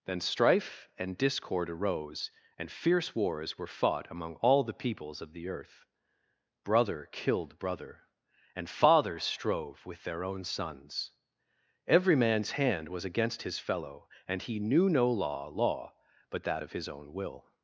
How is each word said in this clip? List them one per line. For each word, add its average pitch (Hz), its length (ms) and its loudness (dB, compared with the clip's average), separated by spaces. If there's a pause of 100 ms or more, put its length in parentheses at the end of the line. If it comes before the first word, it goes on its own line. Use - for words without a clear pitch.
Then 92 140 -2
strife - 760 2
and 92 200 -4
discord 95 520 0
arose, 82 640 -4 (260)
and 85 140 -8
fierce - 440 0
wars 80 420 -2
were 85 100 -6
fought 87 420 0
among 82 260 -8
all 135 280 4
the 113 100 -4
peoples 78 480 -6
of 78 120 -12
the 85 140 -8
earth. 82 380 -10 (800)
Brother 101 480 4
killed 95 480 -2
brother, 82 440 -6 (520)
and 87 140 -6
fathers 123 540 6
strove 80 600 -2
with 87 180 -12
their 85 200 -4
own 95 200 -4
sons. 73 680 -6 (760)
Every 180 280 6
man's 113 360 4
hand 92 380 0
was 87 160 -4
against 113 380 -2
his - 160 -6
fellow, 73 500 -6 (180)
and 92 160 -4
he 110 200 -6
knew 143 300 4
no 123 200 4
law 73 380 -2
law 82 460 -2 (360)
but 92 140 -4
that 80 200 -2
of 78 100 -8
his 87 180 -4
own 73 240 -12
will. 82 320 -6 (180)